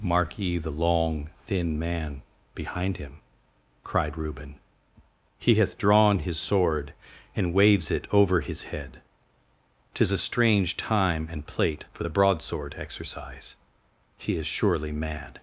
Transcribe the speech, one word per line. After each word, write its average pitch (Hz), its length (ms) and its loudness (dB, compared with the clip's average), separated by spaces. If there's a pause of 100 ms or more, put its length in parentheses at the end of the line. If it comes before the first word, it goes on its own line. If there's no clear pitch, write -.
'Mark 87 360 0
ye 90 180 0
the 80 140 -4
long 80 680 0
thin 85 400 -2
man 78 460 -4 (320)
behind 90 420 -4
him?' 69 240 -12 (640)
cried 78 340 -2
Reuben. 73 380 -8 (840)
'He 120 180 4
hath 104 220 2
drawn 104 420 6
his 80 200 -4
sword, 82 540 0 (420)
and 90 180 0
waves 101 380 4
it 78 200 -2
over 92 300 4
his - 220 -8
head. 69 380 -10 (920)
'Tis 98 180 2
a 98 60 0
strange 107 580 2
time 85 560 0
and 78 140 -6
plate 85 480 -2
for - 100 -8
the - 80 -4
broadsword 82 680 0
exercise. - 800 -10 (600)
He 95 200 -2
is 78 100 -4
surely 78 460 0
mad. 76 500 -6